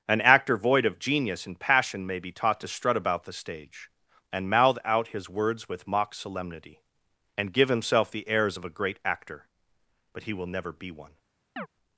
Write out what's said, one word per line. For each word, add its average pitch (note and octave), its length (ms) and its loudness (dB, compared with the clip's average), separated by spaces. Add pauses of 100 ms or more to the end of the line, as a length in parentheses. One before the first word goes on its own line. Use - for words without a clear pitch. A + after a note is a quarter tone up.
An A2 140 2
actor B2+ 360 8
void A#2+ 280 4
of F#2 140 0
genius B2+ 460 -2
and F2+ 140 -12
passion B2 480 2
may F#2 120 -4
be E2+ 120 -10
taught G#2+ 320 0
to - 60 -10
strut - 280 0
about F2+ 280 -2
the F#2 80 -14
stage, - 580 -14 (420)
and F#2+ 180 -4
mouth A#2+ 340 6
out A2+ 240 0
his G2 200 -8
words G#2+ 400 -4
with F2+ 180 -10
mock G2+ 280 -2
solemnity, F2 680 -12 (540)
and G2+ 180 -6
give C3 140 4
himself A2+ 420 2
the G#2+ 180 -10
airs G#2+ 300 0
of F2+ 80 -10
a F2+ 60 -8
great G2 340 -4
actor, D#2+ 440 -6 (640)
but F2+ 120 -12
he G#2+ 80 -6
will F2+ 140 -6
never F2+ 240 -6
be F2 200 -14
one. D2+ 220 -18 (840)